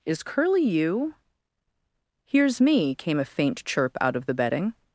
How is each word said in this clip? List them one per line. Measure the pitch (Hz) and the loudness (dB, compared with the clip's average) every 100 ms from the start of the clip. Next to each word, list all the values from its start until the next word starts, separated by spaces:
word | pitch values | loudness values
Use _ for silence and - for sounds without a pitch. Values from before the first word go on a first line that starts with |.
"Is | - 160 | -4 -6
Curly | - - 349 381 | -4 0 2 2
you?" | 277 160 160 208 311 - _ _ _ _ _ _ _ _ _ _ | 2 2 0 -2 -4 -8 _ _ _ _ _ _ _ _ _ _
"Here's | _ 277 285 240 | _ 2 2 4
me," | 269 285 143 131 | 4 4 0 -4
came | - 151 | -2 -2
a | 139 | -2
faint | - 139 - - | 0 -2 -2 -4
chirp | - 127 - | -2 -2 0
out | 127 127 | -2 -2
of | 127 | -4
the | |
bedding. | 127 120 127 202 - _ | -2 0 0 -4 -8 _